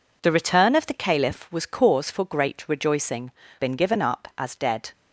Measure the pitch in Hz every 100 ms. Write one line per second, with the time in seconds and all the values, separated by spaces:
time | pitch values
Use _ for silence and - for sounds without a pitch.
0 | _ _ 170 165 - 180 208 302 - 269
1 | 190 151 135 - - 165 - - 214 135
2 | 143 - 185 147 139 - - 143 151 147
3 | - 120 123 _ - - 131 131 185 220
4 | 127 123 - - 131 - 131 110 - _
5 | _